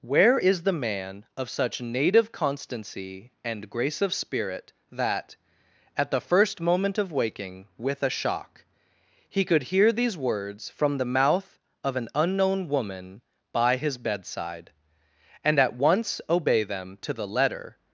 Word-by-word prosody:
Where 195 - +6
is 185 -2 +3
the 195 - +3
man 100 - -4
of 130 -2 -5
such 125 0 -2
native 155 - +3
constancy 115 - -6
and 110 -3 -5
grace 140 +9 -2
of 195 -2 +2
spirit - - -4 0.2
that, - - -2 0.6
at - - +1
the - - 0
first 195 0 +3
moment 185 +4 +1
of 195 -5 0
waking 100 -7 -4
with 140 +4 -3
a 135 - +2
shock, - - -4 0.6
he 195 - +1
could 160 -6 +3
hear 195 - +5
these 235 -2 0
words 105 -7 -4
from 145 -2 0
the 130 - 0
mouth 140 +10 +2 0.2
of 135 -2 -1
an 115 -3 -3
unknown 190 +2 +2
woman 95 -7 -4 0.3
by 120 +2 +4
his 135 -1 -2
bedside, 85 -7 -6 0.7
and 155 -2 +4
at 130 - +5
once 170 - +2
obey 165 -10 +3
them 95 -1 -7
to - - -4
the - - -5
letter - - -1
135 Hz, 150 wpm, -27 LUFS, 110-180 Hz, 0.7 s, Where